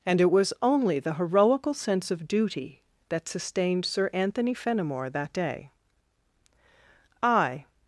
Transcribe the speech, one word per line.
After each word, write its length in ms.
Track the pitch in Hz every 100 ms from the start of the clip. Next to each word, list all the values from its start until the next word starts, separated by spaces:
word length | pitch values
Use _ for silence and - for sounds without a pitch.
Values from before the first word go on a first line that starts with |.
And 140 | - 180
it 120 | 180
was 220 | 190 196 -
only 380 | 240 285 226 143
the 160 | 160
heroical 580 | 151 175 196 214 269 294
sense 360 | 285 - 190 -
of 180 | 175 160
duty 540 | 208 214 - 131 - _ _ _
that 180 | 165 -
sustained 580 | 180 - - 180 180
Sir 240 | 180 - 190
Anthony 400 | 185 190 247 240
Fenimore 560 | 254 233 226 156 131 131
that 240 | 143 143
day. 380 | - 165 123 139 _ _ _ _ _ _ _ _ _ _ _ _ _ _ _
I 440 | 240 226 143 127 - _